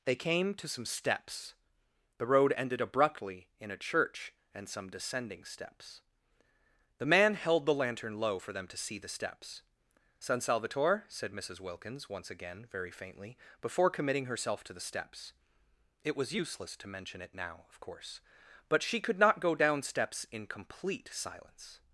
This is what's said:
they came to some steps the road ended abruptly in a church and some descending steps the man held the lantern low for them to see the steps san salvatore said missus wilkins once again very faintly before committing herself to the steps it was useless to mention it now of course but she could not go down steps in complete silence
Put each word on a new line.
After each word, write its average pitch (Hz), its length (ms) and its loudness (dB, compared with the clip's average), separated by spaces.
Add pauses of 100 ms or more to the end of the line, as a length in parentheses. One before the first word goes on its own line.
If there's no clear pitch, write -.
they 127 100 4
came 180 400 0
to 165 120 -10
some 123 180 -6
steps - 680 -2 (640)
the 117 80 -2
road 135 320 8
ended 123 240 -2
abruptly 104 680 2 (100)
in 107 100 -10
a 98 80 -6
church - 560 0 (180)
and 101 160 -10
some 95 220 -8
descending 101 560 -8
steps - 560 -14 (960)
the - 80 -6
man 196 300 8
held 165 320 4
the 156 60 6
lantern 117 460 0
low 107 200 2
for 104 160 -8
them 95 140 -4
to - 100 -12
see - 200 -6
the - 120 -12
steps - 520 -8 (560)
san 123 220 -2
salvatore 139 680 2
said 101 260 -6
missus 92 260 -10
wilkins 95 480 -8
once 95 220 -8
again 90 360 -12
very 92 260 -6
faintly 98 460 -14 (220)
before 180 300 4
committing 139 360 0
herself 117 380 -2
to 95 100 -14
the 90 120 -10
steps - 480 -8 (680)
it 147 140 -2
was 135 160 -2
useless 156 460 -6
to - 100 -12
mention 95 320 -10
it 90 140 -14
now 87 340 -8
of - 140 -20
course - 400 -14 (480)
but 156 120 4
she 226 200 -2
could 202 160 0
not 208 220 8
go 165 140 4
down 151 280 4
steps - 500 -2
in 107 140 -8
complete - 680 -8
silence - 720 -12 (120)